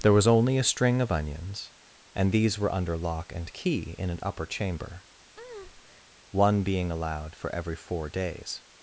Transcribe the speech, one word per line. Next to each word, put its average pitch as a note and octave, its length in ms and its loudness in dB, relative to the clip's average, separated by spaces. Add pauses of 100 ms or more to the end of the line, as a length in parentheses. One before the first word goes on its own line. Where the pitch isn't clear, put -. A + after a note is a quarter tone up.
There G#2 120 8
was G#2 140 8
only A#2 300 6
a C3 60 2
string B2 360 2
of A#2+ 120 0
onions, D#2+ 600 -4 (420)
and F#2+ 160 4
these A2 260 4
were G2+ 160 0
under F2 240 0
lock E2 360 -4
and E2 200 -6
key F2 460 -2
in F#2 100 -2
an E2+ 140 -4
upper E2 240 -6
chamber, F2 580 -6 (1300)
one G2+ 320 4
being F#2 280 0
allowed D#2+ 440 -6
for - 200 -8
every E2+ 200 -4
four D#2+ 340 -6
days. - 540 -6 (180)